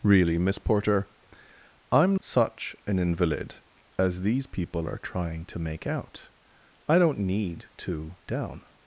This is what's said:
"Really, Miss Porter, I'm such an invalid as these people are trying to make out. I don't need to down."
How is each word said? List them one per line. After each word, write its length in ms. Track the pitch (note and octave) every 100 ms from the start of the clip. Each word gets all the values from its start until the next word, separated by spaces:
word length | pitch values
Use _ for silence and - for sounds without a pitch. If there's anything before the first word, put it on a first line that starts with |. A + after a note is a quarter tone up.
"Really, 340 | G#2 G2 E2+ E2+
Miss 200 | F#2 -
Porter, 520 | - G#2 G#2+ G2+ F#2+ _ _ - - - - _ _
I'm 240 | C3 F#3 G3
such 560 | - B2+ A2+ - - - -
an 120 | F#2+
invalid 580 | F2 E2+ E2 D2+ - - _ _ _ -
as 220 | F#2+ F2+
these 260 | F#2+ B2+ C3
people 420 | - E2+ E2+ D#2+
are 100 | G#1
trying 480 | - F#2 F2 E2 F2
to 120 | E2+
make 280 | E2 D#2 -
out. 440 | D#3 - - - _ _ _ _ _ -
I 100 | E3+
don't 200 | E3+ B2+
need 480 | F#2+ G2+ G2 E2+ - -
to 380 | - D#2+ D#2+ F2
down." 380 | - B2+ G#2+ C#2 - _